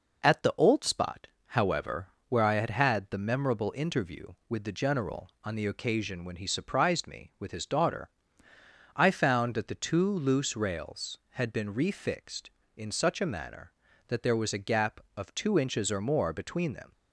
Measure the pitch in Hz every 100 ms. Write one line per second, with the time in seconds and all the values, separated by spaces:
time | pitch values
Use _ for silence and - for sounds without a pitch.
0 | _ _ 143 156 - - 170 294 - -
1 | - - - _ _ - 98 73 60 67
2 | 98 _ _ 120 107 107 113 110 139 107
3 | 98 98 104 131 139 110 104 - 160 139
4 | 90 73 - - _ 113 107 92 135 139
5 | 90 - - _ 107 110 104 - 127 110
6 | 98 90 87 87 95 - - 127 165 175
7 | - - - _ 98 90 - 143 165 -
8 | - _ _ _ - - - - - -
9 | 175 - 143 123 120 110 - - - 165
10 | 190 196 135 135 139 110 104 85 76 -
11 | - - _ - 120 113 104 101 180 -
12 | - - - - - _ _ - 107 -
13 | 165 - 185 87 62 - - _ _ _
14 | _ 120 123 113 107 104 98 110 110 -
15 | - - 98 - 214 190 131 120 98 101
16 | 110 151 85 82 - 175 170 104 - _
17 | _